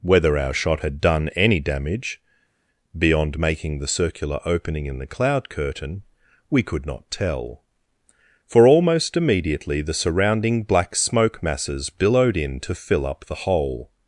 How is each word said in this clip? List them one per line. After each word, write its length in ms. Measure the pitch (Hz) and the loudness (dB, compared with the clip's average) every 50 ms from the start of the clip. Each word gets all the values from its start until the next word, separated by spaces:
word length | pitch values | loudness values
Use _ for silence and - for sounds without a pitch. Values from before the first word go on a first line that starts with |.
Whether 360 | - 87 92 90 82 78 73 | 4 6 4 6 6 4 0
our 160 | 73 69 67 67 | 0 -2 -2 -4
shot 280 | - - 82 80 - | -2 0 -2 -2 0
had 180 | - 78 71 71 | -2 -6 -4 0
done 300 | - 85 80 78 78 80 - | 2 2 2 2 -2 -4 0
any 240 | 87 95 117 104 80 | 0 2 2 2 2
damage, 600 | 69 73 71 69 69 76 92 123 - - - _ _ _ _ _ _ _ _ _ _ _ _ _ _ _ - | 0 -2 -4 -4 -4 -4 -6 -6 -6 -10 -12 _ _ _ _ _ _ _ _ _ _ _ _ _ _ _ -4
beyond 420 | 82 82 80 78 78 76 76 71 | 0 2 4 4 4 2 -2 -2
making 420 | 76 80 80 80 - - 78 76 71 | -2 -2 -2 -2 -2 -4 -6 -6 -6
the 80 | 71 | -6
circular 540 | 69 - - 87 82 - - 78 73 71 71 - | -6 -2 -2 -2 -2 -2 -6 -6 -6 -6 -6 -2
opening 420 | 85 87 85 _ - 78 76 73 | -2 -4 -2 _ -4 -6 -4 -6
in 120 | 69 67 65 | -6 -8 -8
the 80 | 67 | -10
cloud 420 | - - - 123 135 143 135 - - | -12 -4 -2 -2 0 0 -2 -6 -6
curtain, 540 | - - 73 69 - - 69 71 87 101 - _ _ _ _ _ _ _ _ _ | -8 -6 -6 -6 -6 -8 -10 -10 -10 -12 -14 _ _ _ _ _ _ _ _ _
we 140 | - 127 - | 0 0 0
could 220 | - 82 76 67 | 0 -6 -6 -6
not 240 | 73 65 - - _ | -8 -10 -10 -12 _
tell, 520 | - - 104 87 73 64 60 60 60 - _ _ _ _ _ _ _ _ _ _ _ _ _ _ _ _ _ | -8 -4 -4 -4 -4 -4 -8 -10 -14 -16 _ _ _ _ _ _ _ _ _ _ _ _ _ _ _ _ _
for 200 | _ - 117 117 | _ 8 8 10
almost 480 | 127 143 170 175 170 165 160 - - - | 10 8 8 6 2 2 0 -2 -2 -2
immediately 640 | 175 170 147 104 92 80 78 73 71 - 76 73 76 | -2 0 2 0 0 0 -2 -4 -4 -4 -4 -4 -4
the 120 | 76 80 78 | -4 -4 -6
surrounding 680 | - - 87 82 92 98 104 110 110 104 113 117 117 107 | -2 -2 0 0 2 2 2 0 0 0 0 -2 -2 0
black 320 | - 101 87 90 - - | 2 2 2 2 0 -4
smoke 460 | - - - - 117 113 110 - - - | -4 -4 0 2 2 2 2 0 -4 -4
masses 460 | 82 71 69 - - 71 69 69 - | -4 -4 -4 -6 -8 -8 -8 -8 -10
billowed 460 | _ _ 92 104 120 127 127 123 101 | _ _ 2 2 4 4 2 2 0
in 240 | 87 73 67 67 67 | 0 -4 -4 -6 -8
to 140 | - - 90 | -8 -8 -10
fill 300 | - - - 98 76 67 | -10 -2 -2 0 0 0
up 200 | 67 69 _ - | -4 -8 _ -10
the 80 | - - | -12 -12
hole. 560 | - - 92 92 82 73 67 64 58 60 _ _ _ _ | -6 -2 0 0 0 0 -2 -6 -8 -12 _ _ _ _